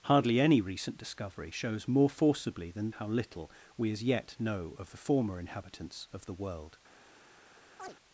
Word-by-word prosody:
Hardly 130 -4 +6
any 145 -3 +8
recent 95 -2 -6
discovery 75 +3 -9
shows 110 0 -4
more 140 +3 +7
forcibly 140 - +1
than 105 +3 -4
how 105 - -7
little 105 -9 -4 0.2
we 115 -2 0
as 105 +1 -5
yet 125 -1 0
know 100 -8 -3
of - - -13
the - - -15
former 120 -11 +1
inhabitants 90 - -11
of - - -12
the - - -9
world. 85 -6 -9
110 Hz, 155 wpm, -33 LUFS, 95-130 Hz, 0.2 s, any